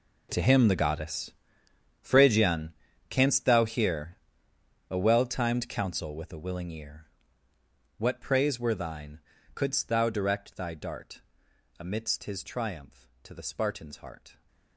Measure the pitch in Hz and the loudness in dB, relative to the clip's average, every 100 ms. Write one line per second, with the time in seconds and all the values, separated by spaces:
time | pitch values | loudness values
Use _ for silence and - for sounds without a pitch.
0 | _ _ _ - 87 135 113 92 76 76 | _ _ _ 0 4 6 6 4 2 0
1 | 78 - - _ _ _ _ _ _ _ | -6 -8 -12 _ _ _ _ _ _ _
2 | - 131 139 107 95 80 78 - _ _ | 4 6 6 6 4 2 -4 -12 _ _
3 | _ - 135 135 - 117 113 - 104 78 | _ 0 2 2 4 4 4 0 0 0
4 | 80 - _ _ _ _ _ _ _ 92 | -6 -14 _ _ _ _ _ _ _ 0
5 | 104 117 127 131 120 120 120 - 95 - | 4 4 2 -2 0 0 -2 -4 -4 -4
6 | 80 76 76 80 87 90 87 80 73 76 | -8 -8 -8 -8 -6 -6 -6 -8 -12 -16
7 | 78 _ _ _ _ _ _ _ _ _ | -20 _ _ _ _ _ _ _ _ _
8 | 117 - - 131 147 120 120 95 82 78 | -2 -2 0 2 2 0 -2 0 -2 -6
9 | 76 76 _ _ _ - 143 - - 113 | -10 -14 _ _ _ -4 -2 -2 -2 0
10 | 117 107 98 101 - - 90 80 87 73 | 2 0 0 -2 -6 -8 -8 -6 -8 -8
11 | - - _ _ _ _ _ _ 87 107 | -12 -20 _ _ _ _ _ _ -4 -4
12 | - - - 98 - 123 113 82 71 - | -4 -6 -6 -8 -6 -4 -4 -6 -12 -20
13 | _ _ - 80 - - 107 - 76 - | _ _ -16 -12 -10 -4 -4 -4 -14 -14
14 | 67 - - _ _ _ _ | -14 -16 -20 _ _ _ _